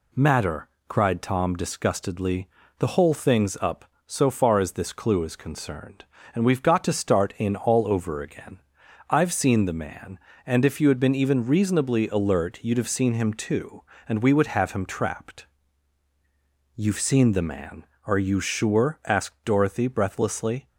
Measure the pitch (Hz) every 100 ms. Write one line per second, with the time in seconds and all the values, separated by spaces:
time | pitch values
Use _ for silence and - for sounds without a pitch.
0 | _ - 147 131 95 76 - _ _ -
1 | 98 87 - 95 90 87 85 - 101 -
2 | - 90 92 92 92 _ _ _ 131 -
3 | 175 147 - 117 101 - 92 - - _
4 | _ - 139 - 123 104 92 - 90 -
5 | 113 101 80 - 85 78 - 73 - -
6 | - _ - 120 117 127 165 165 - -
7 | - 107 98 - 107 101 - 117 104 98
8 | 87 73 71 - - 98 _ _ - -
9 | - 143 175 - 139 113 95 80 78 -
10 | 92 98 _ - - 123 139 - 147 127
11 | 131 135 135 135 117 160 196 175 131 117
12 | 107 104 101 92 87 - 117 120 110 -
13 | 127 113 110 107 - 120 - - _ -
14 | - 110 127 147 147 107 92 101 92 -
15 | 110 - - - - _ _ _ _ _
16 | _ _ _ _ _ _ _ - 104 101
17 | - 135 123 95 82 69 73 80 - _
18 | - 101 98 98 - - 110 107 135 -
19 | - 101 - _ - 104 98 - 127 123
20 | 98 - 110 - 110 123 _